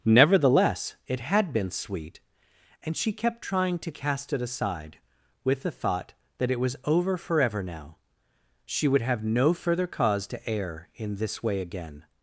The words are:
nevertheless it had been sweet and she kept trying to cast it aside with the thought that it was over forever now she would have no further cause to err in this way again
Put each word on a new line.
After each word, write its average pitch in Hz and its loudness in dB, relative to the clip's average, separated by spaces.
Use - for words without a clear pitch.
nevertheless 139 6
it 131 -4
had 165 -2
been 95 -2
sweet 82 -8
and 160 -6
she 214 -2
kept 233 -2
trying 185 0
to 165 -8
cast 143 -4
it 127 0
aside 92 -4
with 131 0
the 175 -2
thought - -4
that 123 0
it 123 -2
was 127 -2
over 175 0
forever 127 0
now 82 -8
she - 0
would 135 4
have 117 -2
no 120 4
further 175 -2
cause 104 0
to - -8
err 90 -4
in 104 -4
this 104 -4
way 104 0
again 85 -8